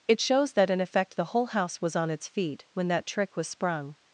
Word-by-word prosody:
It 225 -1 +6
shows 275 +3 +3
that 195 -2 +5
in 185 -1 +2
effect 190 +1 0
the 180 - 0
whole 240 +7 +1
House 190 -7 -2
was 170 0 -2
on 165 -1 +1
its 155 -1 -5
feet 165 -9 -4
when 180 -1 -1
that 170 -2 +1
trick 200 -2 -2
was 165 -1 -3
sprung. 150 -5 -3
185 Hz, 245 wpm, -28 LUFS, 165-205 Hz, -, It